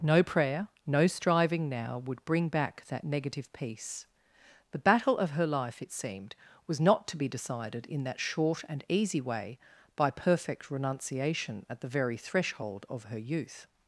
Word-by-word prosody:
No 160 +3 +8
prayer, 160 +3 +1 0.2
no 145 +3 +6
striving 170 -3 +4
now, 125 -1 -4
would 130 0 -7
bring 165 0 +2
back 150 -3 -1
that - - -6
negative 145 -2 -4
peace; 110 -6 -8 0.6
the - - -6
battle 235 - +6
of 190 -5 +1
her 170 +4 +2
life, 135 -6 -2
it - - -11
seemed, 95 +2 -7 0.3
was 160 -3 -1
not 195 +7 +6
to 170 - -4
be 140 -3 0
decided 120 -3 -6
in 145 -5 -4
that 130 - -5
short 160 0 +1
and 145 -3 -7
easy 185 -3 +2
way, 115 -1 -5 0.4
by 145 -2 +4
perfect 175 -2 0
renunciation 135 -3 -2
at 120 0 -9
the 135 - -7
very 125 -3 0
threshold 105 - -2
of 120 -5 -9
her 110 0 -7
youth. 140 +4 -5
140 Hz, 170 wpm, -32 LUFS, 125-165 Hz, 0.6 s, No